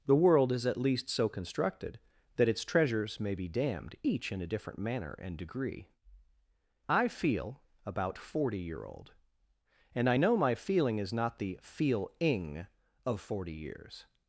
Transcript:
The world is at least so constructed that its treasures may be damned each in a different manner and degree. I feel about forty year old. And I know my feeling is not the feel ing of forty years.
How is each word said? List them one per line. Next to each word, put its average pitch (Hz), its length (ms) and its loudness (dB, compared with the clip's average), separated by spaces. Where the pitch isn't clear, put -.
The 139 100 6
world 151 360 6
is 123 140 0
at 123 120 2
least 127 320 0
so 113 200 2
constructed - 680 -4
that 117 140 6
its - 160 -2
treasures 117 540 0
may 101 160 -2
be 92 120 -4
damned 92 560 -4
each - 280 -2
in 95 100 -4
a 85 60 -4
different - 320 -6
manner 107 400 -4
and 90 180 -8
degree. 95 520 -8
I 208 180 2
feel 113 540 -2
about 95 320 -2
forty 123 420 -2
year 80 240 -6
old. 50 300 -14
And 123 160 2
I 123 80 4
know 196 200 4
my 139 180 2
feeling 135 440 2
is 101 140 -2
not 117 260 -2
the 95 240 -4
feel 123 580 -2
ing 92 460 -2
of 113 140 -2
forty 92 340 -6
years. 76 520 -12